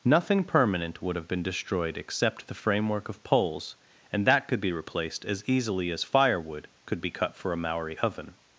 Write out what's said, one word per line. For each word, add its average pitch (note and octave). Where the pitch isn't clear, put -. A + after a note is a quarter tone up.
Nothing F3
permanent F#2
would F2+
have E2+
been F2+
destroyed F2
except -
the G2
framework G#2+
of -
poles, F2+
and G2+
that C3
could A#2+
be G2+
replaced E2
as G2
easily G#2+
as E2
firewood E2+
could F2+
be F2
cut F2
for F#2
a E2+
Maori E2
oven. G#2+